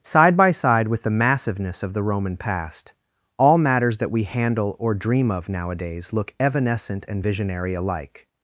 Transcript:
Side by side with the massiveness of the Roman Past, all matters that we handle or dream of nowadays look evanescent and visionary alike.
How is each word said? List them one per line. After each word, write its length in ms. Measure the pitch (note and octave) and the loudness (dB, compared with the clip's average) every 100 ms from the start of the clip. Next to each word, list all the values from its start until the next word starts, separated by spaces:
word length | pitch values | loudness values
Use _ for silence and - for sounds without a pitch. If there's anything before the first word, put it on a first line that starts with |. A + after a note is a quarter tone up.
Side 320 | - D#3+ E3+ | 2 6 6
by 140 | F3+ F#3+ | 6 4
side 380 | - C3+ A2+ A2 | 4 2 2 2
with 160 | A2+ | -2
the 80 | A2+ | 0
massiveness 720 | G#2+ A#2+ C3+ - F#2+ F#2+ - | 2 2 2 -2 -4 -6 -6
of 100 | F#2+ | -6
the 80 | G2+ | -4
Roman 340 | G#2 G2+ G2 | -2 -2 -4
Past, 600 | F#2 A2+ F#2 D#2+ - - _ _ _ _ - | -6 -4 -4 -6 -14 -20 _ _ _ _ 2
all 220 | C3+ E3+ | 4 6
matters 400 | D3 B2+ A#2+ A2 | 4 2 0 0
that 100 | F#2+ | -2
we 140 | A2+ | -2
handle 520 | G2+ B2 A#2 A2+ G#2 - | -2 -2 0 0 -2 -2
or 160 | A2+ | -2
dream 340 | G2+ A2 B2+ B2 | -2 0 2 2
of 180 | F#2 E2+ | -2 -4
nowadays 640 | F#2+ F2 F2 F2 E2+ E2+ | -6 -4 -6 -6 -8 -4
look 220 | A2 G2+ _ | -4 -4 _
evanescent 680 | C#3 C#3 A#2+ A#2 - G2 - | 0 0 0 -2 -4 -8 -6
and 160 | G2+ | -4
visionary 520 | G#2 G2 G2+ F2+ F#2 | -2 -2 -4 -4 -4
alike. 560 | F2+ F#2+ F2 C#2 - _ _ | -2 -2 -4 -8 -20 _ _